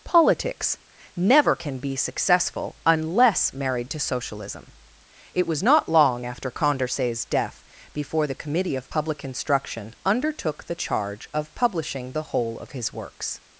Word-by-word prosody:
Politics 345 +8 +3 0.4
never 250 +12 +6
can 140 -4 -6
be 135 0 -4
successful 180 +6 +1
unless 165 +9 +4
married 130 -2 -2
to 155 - -4
Socialism. 105 -7 -4 0.6
It 180 -1 +1
was 165 -1 -1
not 290 +9 +5
long 140 -7 +4
after 125 +1 -6
Condorcet's 125 -4 0
death, - - -2 0.3
before 150 +1 -1
the 135 - -4
Committee 155 +3 -2
of 130 -1 -7
Public 155 -2 -3
Instruction 130 -4 -2
undertook 215 - -1
the 170 - -4
charge 100 -9 -3
of 150 0 -3
publishing 160 - -1
the 155 +2 -3
whole 115 -6 -2
of - - -13
his 125 -5 -3
works. - - -6
150 Hz, 140 wpm, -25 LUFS, 125-170 Hz, 0.6 s, never